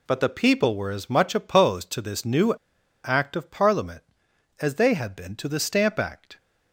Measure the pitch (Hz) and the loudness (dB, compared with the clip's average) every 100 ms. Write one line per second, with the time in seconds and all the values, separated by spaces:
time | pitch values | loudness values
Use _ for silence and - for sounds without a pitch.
0 | - 131 127 - 247 269 127 101 98 101 | -2 0 0 2 2 4 2 0 -4 -6
1 | - 131 185 208 - 185 165 90 - - | 0 2 2 -2 2 4 4 0 -8 -8
2 | 104 101 117 135 220 - _ _ _ _ | -6 -6 -2 2 2 0 _ _ _ _
3 | - 131 139 175 - - 202 190 90 82 | -2 -2 0 -8 -10 0 2 2 -4 -12
4 | _ _ _ _ _ _ 151 139 247 190 | _ _ _ _ _ _ -4 2 2 2
5 | 110 92 90 107 143 151 - 202 208 208 | -4 -10 -12 -10 -6 -4 -2 0 0 0
6 | 92 - _ - _ _ _ | -6 -8 _ -20 _ _ _